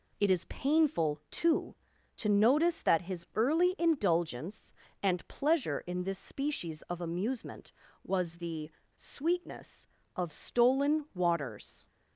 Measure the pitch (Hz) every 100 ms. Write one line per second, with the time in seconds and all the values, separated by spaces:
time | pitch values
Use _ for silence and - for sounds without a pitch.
0 | _ _ 202 180 - - 277 311 311 -
1 | 156 147 _ - 339 226 120 - _ _
2 | _ - 208 202 214 294 339 - - 165
3 | 175 175 - - 247 330 359 - 339 302
4 | 190 170 170 120 160 - - - - _
5 | 196 180 - - 285 320 170 143 - 180
6 | 180 196 - - 285 - 170 156 - 170
7 | 170 175 214 262 143 107 - _ - _
8 | - 185 175 165 170 160 151 _ _ -
9 | - - 302 359 - 127 - - - _
10 | _ - 170 - - - 247 269 285 311
11 | 294 180 175 165 131 107 - - - _
12 | _